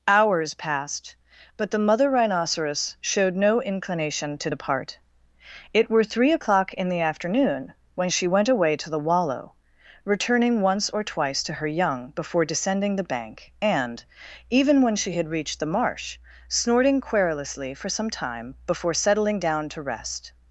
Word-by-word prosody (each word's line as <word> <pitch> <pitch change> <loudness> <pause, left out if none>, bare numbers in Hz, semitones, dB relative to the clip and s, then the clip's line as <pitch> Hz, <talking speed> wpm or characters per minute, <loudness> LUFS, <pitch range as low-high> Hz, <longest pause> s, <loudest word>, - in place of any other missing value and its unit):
Hours 200 -7 +5
passed, 145 -1 -5 0.4
but 215 -3 -3
the 215 - -1
mother 215 +6 +4
rhinoceros 170 - 0
showed 190 -3 +1
no 210 +5 +3
inclination 160 -6 -4
to 160 - -3
depart. 150 -3 -4 0.8
It 225 +3 +4
were 225 0 +5
three 240 +7 +2
o'clock 200 -12 +2
in 185 -1 -3
the 175 -1 -1
afternoon 180 - 0 0.2
when 180 0 -1
she 180 +2 +2
went 195 +3 +3
away 170 -13 +3
to 155 - -9
the 155 - -1
wallow, 170 +4 -1 0.5
returning 235 +3 +2
once 190 +2 +2
or 210 +1 -2
twice 135 -9 -1
to 175 - -5
her 155 0 -4
young 150 -6 -2
before 170 +1 -1
descending 195 +5 -1
the 195 -3 -4
bank, 115 -4 -8
and, 135 - -1 0.5
even 275 +2 +6
when 230 -3 +3
she 200 -2 -1
had 170 -2 -2
reached 155 -3 -4
the 155 - -2
marsh, 150 - -2 0.3
snorting 255 - +3
querulously 145 - -2
for 195 +8 -8
some 220 +3 -2
time 120 - -7
before 175 -1 -1
settling 210 +3 +2
down 155 -3 -1
to 160 - -10
rest. 65 - -7
180 Hz, 160 wpm, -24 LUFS, 155-210 Hz, 0.8 s, even